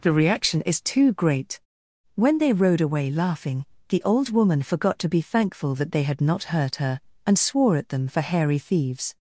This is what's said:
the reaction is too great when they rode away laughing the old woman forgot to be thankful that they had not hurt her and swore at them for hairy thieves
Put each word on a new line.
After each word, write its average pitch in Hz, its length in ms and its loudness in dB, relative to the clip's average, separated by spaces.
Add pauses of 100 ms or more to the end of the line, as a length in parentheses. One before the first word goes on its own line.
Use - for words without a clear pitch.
the 175 100 2
reaction 156 520 2
is - 180 -2
too 269 320 2
great 143 460 -2 (560)
when 294 240 2
they 294 140 2
rode 180 280 2
away 147 300 0
laughing 151 540 -4 (240)
the 180 140 0
old 240 280 0
woman 196 320 2
forgot 180 360 -2
to 170 100 -2
be 170 120 2
thankful 180 540 -2
that 147 160 -4
they 151 100 0
had 143 180 -2
not 147 260 0
hurt 151 320 -2
her 131 220 -4 (280)
and 202 100 2
swore 254 400 2
at - 120 -6
them 131 180 -4
for 160 140 -2
hairy 151 360 0
thieves 139 560 -4 (220)